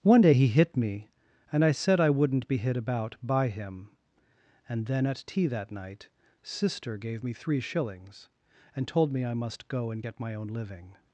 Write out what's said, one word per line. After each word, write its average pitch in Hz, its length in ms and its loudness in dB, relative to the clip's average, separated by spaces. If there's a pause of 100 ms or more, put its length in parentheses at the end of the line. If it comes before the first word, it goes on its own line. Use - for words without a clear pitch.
One 226 200 8
day 170 100 10
he 131 160 6
hit 143 300 4
me, 107 320 -4 (420)
and 156 120 2
I 160 80 4
said 185 280 2
I 156 100 4
wouldn't 135 380 0
be 139 80 0
hit 123 220 -2
about 113 440 -4
by 131 280 0
him, 98 400 -10 (800)
and 113 180 -4
then 131 200 0
at 135 200 -4
tea 185 220 -2
that 107 240 -6
night 98 360 -12 (340)
sister - 540 -6
gave 113 300 -8
me 120 100 -6
three 147 260 -2
shillings, 101 720 -8 (460)
and 131 120 -4
told 156 240 0
me 131 140 -2
I 120 80 -4
must 117 340 -6
go 120 220 -4
and 110 140 -8
get 113 180 -12
my 113 160 -6
own 107 120 -8
living. 98 480 -10 (180)